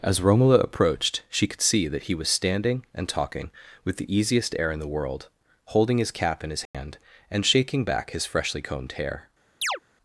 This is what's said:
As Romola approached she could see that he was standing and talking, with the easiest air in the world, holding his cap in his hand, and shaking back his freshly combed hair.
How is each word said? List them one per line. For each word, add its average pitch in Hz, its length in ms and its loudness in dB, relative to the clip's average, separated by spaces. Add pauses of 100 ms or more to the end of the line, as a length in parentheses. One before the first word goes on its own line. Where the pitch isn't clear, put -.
As 92 180 2
Romola 120 360 8
approached - 720 0
she - 160 0
could - 160 -8
see 95 260 2
that 69 160 -4
he 90 120 -2
was 78 120 -6
standing 120 640 0
and 87 160 -6
talking, 71 440 -4 (340)
with 95 120 -2
the 95 180 -4
easiest 113 420 0
air 82 140 0
in 78 80 -4
the 76 80 -6
world, 71 400 -4 (380)
holding 113 320 4
his 113 140 0
cap 82 300 -2
in 78 100 -6
his 76 100 -6
hand, 69 360 -12 (320)
and 101 160 -2
shaking 131 380 2
back - 280 -2
his - 140 -4
freshly - 360 -2
combed 65 320 -8
hair. 67 360 -6 (760)